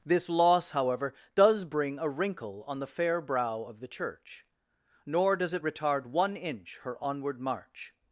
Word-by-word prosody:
This 175 Hz, +2 st, +3 dB
loss, 170 Hz, +1 st, +5 dB
however, 135 Hz, -1 st, 0 dB, 0.2 s
does 205 Hz, 0 st, +7 dB
bring 145 Hz, -3 st, -2 dB
a 160 Hz, -, -1 dB
wrinkle 145 Hz, -, -5 dB
on 140 Hz, -1 st, -6 dB
the 135 Hz, -, -5 dB
fair 170 Hz, +2 st, 0 dB
brow 125 Hz, -7 st, -1 dB
of 115 Hz, -2 st, -15 dB
the 130 Hz, -, -11 dB
Church, -, -, -9 dB, 0.6 s
nor 180 Hz, +6 st, +3 dB
does 180 Hz, -2 st, -1 dB
it 180 Hz, -3 st, -3 dB
retard 150 Hz, -3 st, -1 dB
one 180 Hz, +10 st, +1 dB
inch 115 Hz, -, -8 dB
her 125 Hz, -1 st, -8 dB
onward 140 Hz, -2 st, -4 dB
march. 130 Hz, 0 st, -7 dB
150 Hz, 170 wpm, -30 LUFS, 130-175 Hz, 0.6 s, does